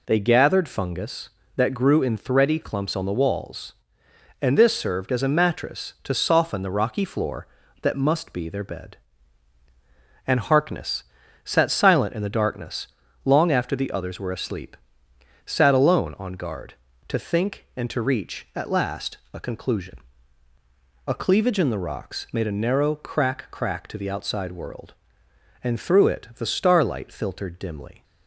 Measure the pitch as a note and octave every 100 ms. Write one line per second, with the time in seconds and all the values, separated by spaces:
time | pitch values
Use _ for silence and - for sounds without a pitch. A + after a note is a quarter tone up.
0 | - A2+ G#2 A#2+ D3 F#3 D#3+ - F2+ E2+
1 | G#2 - - _ _ - B2 B2 C3+ D3+
2 | C3 A2 - C3 C#3 D#3 - G2+ G2 G2
3 | G2 G#2 C3+ E2 - - - _ _ _
4 | _ _ _ _ C3 D3+ A3+ - G#2+ F#2
5 | F#2+ B2 C3+ D#3 F3+ - - - - _
6 | - C3 - E3 D#3+ G2 F#2+ G2+ A2+ -
7 | F#3+ - D#2+ B1 - _ _ _ C#3+ C#3
8 | C#3 E3 - F2+ E2 G2 G2 E2 D#2+ -
9 | _ _ _ _ _ _ _ _ _ _
10 | _ _ - B2 - D3+ - E2+ - -
11 | _ _ _ _ - - C3 - G3+ E3+
12 | G#2+ G#2+ G2+ A2 G#2+ - E2+ - - _
13 | _ _ C3+ C#3 F3 C3 - B2+ C3+ G2
14 | F2+ F2+ F#2+ F#2 - F2+ C2+ - _ _
15 | _ _ _ _ - - D3 C3 C#3+ F3
16 | D#2+ D2+ F#2 F#2 E2+ D2 G#1+ - _ _
17 | - C3 - E3+ G3 - _ - A#2+ B2+
18 | A#2 B2 F2+ - - - - F#3 G#2 D2+
19 | - - _ F#2+ - A2+ - G#2+ F2 -
20 | - _ _ _ _ _ _ _ _ _
21 | - - - G3+ A3+ G3 D3+ G#2+ E2+ C2
22 | - - - A2+ G#2+ G#2 A#2 C3+ D3 D3+
23 | - - C3 C3+ - - A2 F2 - G#2
24 | G2 G2+ - G#2 F#2 F2+ D2 - - _
25 | _ _ _ _ _ _ B2+ A#2 - F#3+
26 | C#3 - - - A2+ - F3+ F3 A2+ C2
27 | - - G#2 F2+ F#2+ F2 F2+ D2+ C2 -
28 | _ _